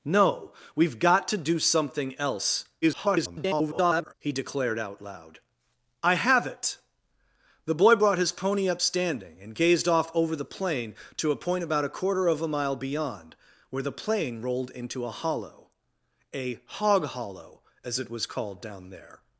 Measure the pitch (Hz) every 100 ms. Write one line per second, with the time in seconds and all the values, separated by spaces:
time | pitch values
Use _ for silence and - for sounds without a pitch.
0 | 139 196 185 - - - - - 165 113
1 | 175 185 - 202 143 170 - 160 147 -
2 | 135 135 143 104 - - - _ 160 -
3 | 208 180 135 87 190 151 156 151 175 165
4 | 160 - 147 135 131 143 123 110 104 101
5 | 101 92 80 80 _ _ _ _ _ _
6 | 170 180 196 254 143 - - - _ _
7 | _ _ _ _ _ _ - 156 202 226
8 | 208 180 175 - 190 202 190 175 - 180
9 | 180 131 90 82 104 113 170 170 175 165
10 | 156 165 165 156 - - 190 139 113 101
11 | - - 156 143 175 180 165 151 143 -
12 | 190 190 180 156 160 147 143 131 135 147
13 | 147 101 80 - _ _ _ 131 131 -
14 | - 220 139 113 120 127 127 127 120 131
15 | 120 107 165 139 90 - _ _ _ _
16 | _ _ _ 139 127 120 _ - 208 196
17 | 147 123 107 92 82 - _ _ 127 120
18 | 113 117 - - 107 95 107 98 92 90
19 | - - _